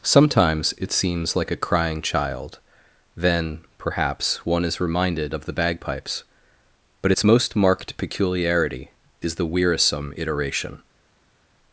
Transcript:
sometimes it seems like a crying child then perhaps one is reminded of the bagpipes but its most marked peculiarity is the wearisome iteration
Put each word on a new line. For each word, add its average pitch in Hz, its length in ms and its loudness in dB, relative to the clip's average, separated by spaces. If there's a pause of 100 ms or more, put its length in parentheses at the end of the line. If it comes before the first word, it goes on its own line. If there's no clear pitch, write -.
sometimes 87 760 4
it 95 120 -6
seems 87 440 -2
like 85 160 0
a - 140 -4
crying 82 360 0
child 67 580 -4 (560)
then 85 440 0 (180)
perhaps - 640 -4
one 85 220 2
is 82 160 -4
reminded 85 500 0
of 78 140 -6
the - 80 -6
bagpipes 82 720 -4 (800)
but 95 80 -4
its 98 160 0
most 117 320 4
marked 95 420 2
peculiarity 85 920 -2 (320)
is 82 140 -4
the 85 100 0
wearisome 80 680 0
iteration 73 680 -4 (880)